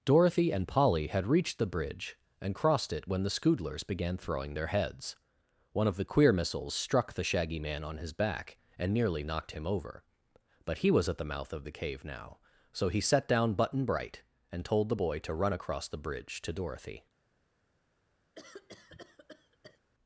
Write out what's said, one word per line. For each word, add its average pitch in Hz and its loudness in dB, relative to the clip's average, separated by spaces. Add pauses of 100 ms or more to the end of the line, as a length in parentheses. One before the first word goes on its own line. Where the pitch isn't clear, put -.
Dorothy 170 6
and 98 0
Polly 92 4
had 95 0
reached 160 2
the 113 2
bridge 87 -6 (240)
and 98 -2
crossed 156 2
it 78 -6
when 92 0
the 98 0
Scoodlers 82 0
began 87 -2
throwing 73 -4
their 78 -2
heads. 90 -2 (580)
One 107 2
of 90 0
the 95 0
queer 147 8
missiles 76 0
struck - 0
the 87 -4
shaggy 82 0
man 76 -4
on 78 -6
his 78 -8
back 101 -4 (200)
and 95 0
nearly 92 0
knocked 78 -4
him 76 -6
over; 92 -4 (600)
but 82 -4
he 196 4
was 98 6
at 85 -2
the 76 -4
mouth 71 -6
of 73 -8
the 73 -10
cave 71 -6
now, 65 -10 (340)
so - 0
he 98 2
set - 2
down 117 2
Button 135 0
Bright 76 -2 (280)
and 87 -6
told 107 2
the 113 0
boy 82 0
to 80 -6
run 95 0
across 78 -4
the 85 -10
bridge 71 -8
to - -6
Dorothy. 71 -8 (3000)